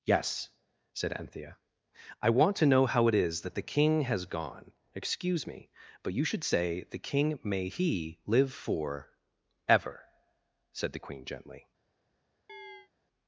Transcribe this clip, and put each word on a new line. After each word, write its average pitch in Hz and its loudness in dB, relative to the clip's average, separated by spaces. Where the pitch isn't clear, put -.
"Yes," - 0
said 85 -4
Anthea. 80 -10
"I 113 2
want 131 4
to 160 4
know 135 6
how 120 4
it 113 6
is 87 2
that 92 -8
the 101 -4
King 156 2
has 113 -2
gone," 80 -6
"Excuse 175 -4
me, - -12
but 92 -4
you 127 0
should 160 -2
say 87 0
'the - -10
King 147 0
may 95 -2
he 92 -2
live 131 2
for 76 -4
ever'," - 4
said - -4
the 76 -10
Queen 67 -12
gently. 67 -12